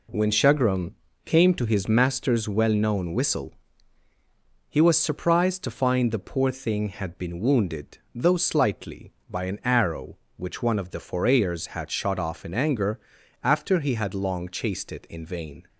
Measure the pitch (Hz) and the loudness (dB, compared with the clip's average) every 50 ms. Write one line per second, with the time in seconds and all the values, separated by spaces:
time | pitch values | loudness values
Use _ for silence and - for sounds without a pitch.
0 | _ - - 104 107 107 107 - - 139 151 147 135 104 95 92 87 85 - _ | _ -6 -2 0 0 2 2 4 4 4 4 4 2 2 2 0 -2 -6 -8 _
1 | _ _ _ _ _ - - 165 180 185 180 - 123 107 113 101 95 - 110 117 | _ _ _ _ _ 2 4 4 6 4 4 2 0 0 0 0 2 2 4 4
2 | 127 135 131 - - 131 120 117 104 107 98 104 110 110 107 104 107 107 107 98 | 4 2 0 -2 0 0 0 0 0 0 0 2 2 4 2 2 2 2 0 0
3 | 90 85 82 110 143 - - 78 69 - - - _ _ _ _ _ _ _ _ | -2 -2 -2 -2 -2 -2 -2 -4 -6 -8 -12 -18 _ _ _ _ _ _ _ _
4 | _ _ _ _ _ _ _ _ _ _ _ _ _ _ - 147 160 170 165 - | _ _ _ _ _ _ _ _ _ _ _ _ _ _ 2 4 6 6 4 4
5 | - - 143 - - 170 165 170 180 185 180 - - 120 - - 131 127 127 127 | 0 -2 -4 -2 2 2 4 4 4 0 -2 -2 -8 -8 -2 0 0 2 4 2
6 | 127 117 113 101 - - - 135 131 131 131 - - 117 107 104 107 101 - - | 2 2 0 -2 -6 -4 -2 0 0 0 0 -2 -2 -2 0 0 -2 -4 -4 -6
7 | 98 87 90 _ 90 87 87 85 98 127 147 120 101 85 82 73 73 _ - _ | -6 -6 -4 _ -6 -6 -4 -2 0 2 4 4 2 0 -2 -6 -8 _ -18 _
8 | _ _ _ 117 131 175 185 175 - - - 151 131 107 95 _ - 85 73 73 | _ _ _ 0 2 2 2 2 -2 0 2 2 2 2 0 _ -10 -12 -12 -12
9 | - 104 _ _ _ - 98 92 92 92 98 - - 123 127 120 107 87 80 69 | -14 -18 _ _ _ -8 -6 -4 -4 -4 -6 -4 -2 0 2 2 2 2 -2 -4
10 | 65 82 82 _ _ _ _ - 90 90 - - 123 117 110 101 90 92 - - | -8 -12 -14 _ _ _ _ -8 -8 -8 -6 -2 -2 0 0 0 -4 -4 -8 -10
11 | - - - 90 92 117 135 127 98 90 87 82 - - - 85 80 - - - | -8 -6 -4 0 2 2 4 4 2 0 -2 -6 -8 -8 -8 -8 -6 -6 -6 -4
12 | - 101 98 92 87 80 80 - - 85 87 110 139 156 139 107 101 101 110 - | -2 -2 -2 0 -2 -4 -6 -8 -10 -6 -2 0 0 0 0 0 0 -2 -2 -4
13 | _ _ _ _ _ _ _ _ - 127 143 - - - 196 170 139 143 123 110 | _ _ _ _ _ _ _ _ 0 0 0 0 0 0 0 0 2 0 0 0
14 | 110 98 95 98 98 95 92 90 87 90 - - - 110 98 - - - 82 73 | -2 -2 -2 -2 -2 -2 -2 -2 -4 -6 -6 -4 -4 -4 -4 -4 -8 -10 -10 -12
15 | - _ - 82 82 82 90 87 80 76 71 73 - _ _ | -10 _ -10 -10 -8 -6 -6 -6 -6 -8 -10 -14 -18 _ _